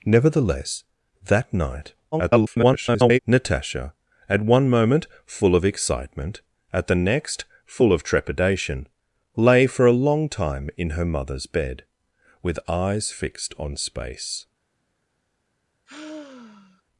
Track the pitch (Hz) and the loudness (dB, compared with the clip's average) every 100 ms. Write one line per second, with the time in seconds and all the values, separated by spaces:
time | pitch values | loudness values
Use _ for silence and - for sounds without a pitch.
0 | - 117 151 156 110 67 - - _ _ | 4 4 4 2 0 -2 -8 -12 _ _
1 | _ _ - 104 - 95 71 64 - _ | _ _ 0 0 0 -4 -4 -6 -16 _
2 | _ 160 170 117 107 - 123 131 - 113 | _ -4 2 2 2 2 2 2 -2 2
3 | 120 123 - 127 - 69 - 64 65 _ | 4 4 4 2 2 -4 -4 -10 -10 _
4 | _ _ - 101 107 123 135 120 110 151 | _ _ -2 -2 4 4 4 4 4 2
5 | - - _ - 98 87 95 - - 64 | -2 -20 _ 0 2 4 2 -2 -4 -4
6 | 65 - 73 107 _ _ _ 90 - 90 | -6 -10 -10 -10 _ _ _ -6 0 0
7 | 90 135 - - - _ _ - 120 90 | 2 0 -4 -14 -14 _ _ 0 2 2
8 | - 80 - 76 92 95 - 69 67 _ | 2 -2 -2 -2 0 -2 -4 -8 -10 _
9 | _ _ _ 113 117 127 127 - 123 123 | _ _ _ 0 4 4 2 4 4 4
10 | 143 151 156 - 80 67 71 - 85 76 | 0 -2 -4 -4 -4 -4 -8 -6 -6 -4
11 | 85 73 67 67 - 82 67 64 _ _ | -4 -4 -6 -10 -6 -6 -6 -10 _ _
12 | _ _ _ _ 90 80 - 85 95 107 | _ _ _ _ -6 -6 -4 -2 -2 -4
13 | - - 71 - - - 73 71 - 60 | -6 -8 -10 -8 -14 -10 -10 -8 -10 -10
14 | 60 62 - - - _ _ _ _ _ | -12 -12 -14 -14 -16 _ _ _ _ _
15 | _ _ _ _ _ _ _ _ _ 285 | _ _ _ _ _ _ _ _ _ -18
16 | 302 311 277 262 226 208 196 185 _ | -16 -16 -16 -20 -20 -20 _ _ _